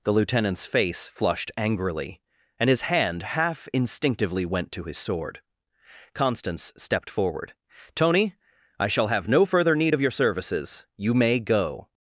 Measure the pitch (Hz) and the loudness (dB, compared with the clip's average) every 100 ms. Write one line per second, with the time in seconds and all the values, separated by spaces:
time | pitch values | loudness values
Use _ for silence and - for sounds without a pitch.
0 | - 104 104 120 104 92 - 131 95 87 | 2 2 2 0 0 -2 -2 0 0 -2
1 | - - 98 85 - - 110 104 92 78 | -8 0 0 0 -6 -4 -2 0 -2 -4
2 | 71 - _ _ _ _ 123 127 - 175 | -8 -12 _ _ _ _ 2 2 2 0
3 | 101 85 101 160 165 160 - 131 123 - | 0 -4 -6 -4 -4 -4 -4 -2 -2 0
4 | 147 113 98 92 87 90 85 - 80 - | 0 0 0 0 0 -2 -4 -8 -6 -4
5 | - 87 76 - _ _ _ _ _ - | -2 -4 -6 -12 _ _ _ _ _ -20
6 | - - 135 117 - 82 - - - 95 | -18 -2 -2 -2 -4 -4 -4 -4 -2 -2
7 | - - 95 76 - _ _ - - - | -2 -2 -2 -2 -12 _ _ -20 -14 0
8 | 165 175 214 _ _ _ _ _ 101 - | 2 4 0 _ _ _ _ _ -2 0
9 | 107 110 92 139 190 180 165 151 160 151 | 0 0 2 4 4 4 4 2 2 2
10 | 135 - 123 92 - 85 71 - - - | 0 2 0 2 -2 -4 -2 -6 -8 -4
11 | 104 120 117 123 110 107 82 67 - _ | 0 2 4 2 2 0 0 -6 -16 _